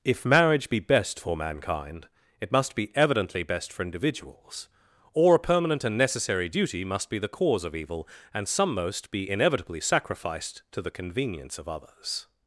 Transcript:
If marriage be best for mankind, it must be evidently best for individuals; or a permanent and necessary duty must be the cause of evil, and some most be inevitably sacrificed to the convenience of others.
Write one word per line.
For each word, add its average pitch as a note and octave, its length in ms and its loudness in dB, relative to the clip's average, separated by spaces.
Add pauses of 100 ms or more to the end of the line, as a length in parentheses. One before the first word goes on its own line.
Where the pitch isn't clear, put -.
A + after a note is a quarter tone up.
If - 220 0
marriage D3+ 420 6
be A2+ 120 0
best A#2 400 2
for E2+ 180 -2
mankind, D#2 680 -6 (320)
it G2+ 120 -6
must C3 220 2
be A2 220 -4
evidently A#2 480 2
best F2 280 -4
for - 120 -6
individuals; - 840 -6 (460)
or E3+ 220 8
a E3 40 4
permanent E3+ 440 2
and G#2+ 120 0
necessary A2 540 0
duty F#2+ 340 -2
must F#2+ 240 -4
be G#2+ 120 -4
the G2+ 80 -2
cause A#2+ 360 0
of D#2+ 120 -8
evil, D#2+ 320 -8 (260)
and G#2 140 -4
some G3 260 0
most F#2 380 -4
be F#2+ 200 -4
inevitably G2+ 520 0
sacrificed - 920 -4
to - 100 -6
the F2 80 -6
convenience F2+ 680 -8
of D#2+ 100 -12
others. - 600 -10 (200)